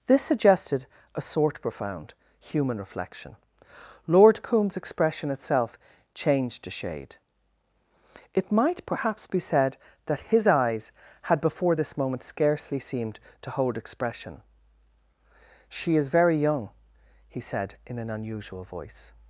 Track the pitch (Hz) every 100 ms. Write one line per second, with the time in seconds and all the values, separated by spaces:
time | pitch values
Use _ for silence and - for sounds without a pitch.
0 | - 269 - 269 208 185 - 135 - _
1 | _ - - 165 151 - 117 - 101 98
2 | 123 - _ _ - 156 135 110 98 95
3 | 90 - - - _ _ - - - -
4 | - 175 214 214 - 226 208 185 - -
5 | 160 - 147 135 - 139 113 - _ _
6 | _ - 156 139 123 - 92 - 98 76
7 | 67 - _ _ _ _ _ _ _ _
8 | _ - - - - 208 285 349 - 180
9 | 220 214 - 185 - 151 135 - - _
10 | - 147 - 226 208 147 123 113 - _
11 | - - - 160 160 - 180 156 147 -
12 | 135 127 - - 147 151 - 139 - 127
13 | 113 104 - _ - - 131 110 - -
14 | 120 - 104 73 - _ _ _ _ _
15 | _ _ _ _ - - _ - - 156
16 | 139 170 175 156 147 151 101 _ _ _
17 | _ _ _ - - 117 98 - - 120
18 | 113 110 110 110 - 92 92 87 76 -
19 | - -